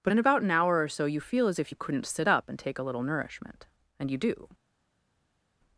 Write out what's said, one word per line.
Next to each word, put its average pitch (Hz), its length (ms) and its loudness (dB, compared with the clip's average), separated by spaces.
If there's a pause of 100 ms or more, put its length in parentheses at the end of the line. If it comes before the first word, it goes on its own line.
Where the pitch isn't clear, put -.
But 190 100 4
in 214 80 6
about 269 240 4
an 196 80 2
hour 170 300 4
or 151 80 0
so 151 160 -2
you 147 160 -2
feel 247 260 0
as 180 120 0
if 147 140 -4
you - 60 -12
couldn't - 300 -4
sit - 220 -2
up 170 220 2
and 135 100 -8
take 135 200 -8
a 131 40 -6
little 123 200 -4
nourishment. - 640 -6 (320)
And 135 120 -6
you 135 60 -4
do. - 320 -4 (1300)